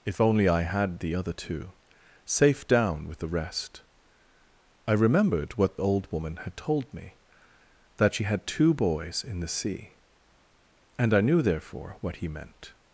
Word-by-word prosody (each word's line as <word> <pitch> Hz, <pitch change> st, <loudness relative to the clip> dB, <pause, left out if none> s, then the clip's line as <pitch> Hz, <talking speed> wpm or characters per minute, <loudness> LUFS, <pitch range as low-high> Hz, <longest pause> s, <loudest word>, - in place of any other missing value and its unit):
If 105 Hz, +2 st, -3 dB
only 110 Hz, -3 st, +5 dB
I 85 Hz, -1 st, +4 dB
had 90 Hz, +1 st, -2 dB
the 85 Hz, -1 st, -4 dB
other 90 Hz, -2 st, -4 dB
two -, -, -9 dB, 0.5 s
safe 145 Hz, 0 st, +4 dB
down 105 Hz, -, +2 dB
with 80 Hz, -, -12 dB
the 80 Hz, -, -6 dB
rest!" 85 Hz, -1 st, -5 dB, 1.0 s
I -, -, 0 dB
remembered 120 Hz, -, +3 dB
what 95 Hz, -2 st, 0 dB
old 100 Hz, 0 st, -1 dB
woman 80 Hz, 0 st, -6 dB
had 95 Hz, -, -11 dB
told 150 Hz, -5 st, -3 dB
me -, -, -15 dB, 0.8 s
that 105 Hz, -1 st, +4 dB
she -, -, -1 dB
had 105 Hz, -2 st, -3 dB
two 160 Hz, +1 st, +4 dB
boys 85 Hz, -, -2 dB
in 90 Hz, -, -8 dB
the 85 Hz, -, -5 dB
sea; -, -, -5 dB, 1.0 s
and 115 Hz, -3 st, +2 dB
I 100 Hz, -, +7 dB
knew 160 Hz, +10 st, +4 dB
therefore 80 Hz, -, -4 dB
what -, -, -6 dB
he 85 Hz, -, -6 dB
meant. 75 Hz, 0 st, -14 dB
100 Hz, 160 wpm, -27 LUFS, 85-115 Hz, 1.0 s, I